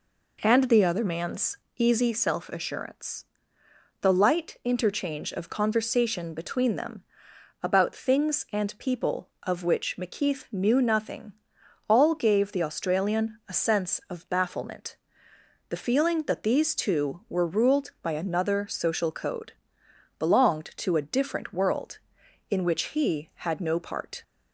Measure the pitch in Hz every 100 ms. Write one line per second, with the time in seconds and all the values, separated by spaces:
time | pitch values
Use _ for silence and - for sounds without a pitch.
0 | _ _ _ _ 208 254 254 226 180 175
1 | 202 170 170 190 - - _ _ 233 233
2 | 240 214 185 170 - 160 - 139 - -
3 | - - - _ _ _ _ _ _ _
4 | 196 185 208 339 - - 240 247 220 -
5 | 170 151 156 - 180 - 214 220 214 247
6 | 233 - 170 160 165 - 254 175 - 175
7 | _ _ - - - _ 175 196 180 -
8 | - 269 302 294 - 208 208 - - 247
9 | 151 - - _ - 175 175 160 - -
10 | 180 - 285 277 - 185 196 254 240 220
11 | 214 95 - - _ _ - _ - 226
12 | 311 311 226 202 202 180 156 - 190 185
13 | 202 220 220 220 - 180 - 208 180 -
14 | _ 175 - 185 180 - - - - -
15 | _ _ _ - _ _ _ 175 - 254
16 | 330 330 294 170 214 262 311 - - 160
17 | 143 151 _ 175 170 190 247 285 277 _
18 | 170 156 185 175 185 202 202 - 165 160
19 | 165 - 151 - - _ _ _ _ _
20 | _ _ 160 214 233 156 - - - 165
21 | 147 262 269 - - 170 190 - - -
22 | _ _ _ _ _ 190 175 165 - 302
23 | 269 151 160 _ 175 156 160 170 - -
24 | - - _ _ _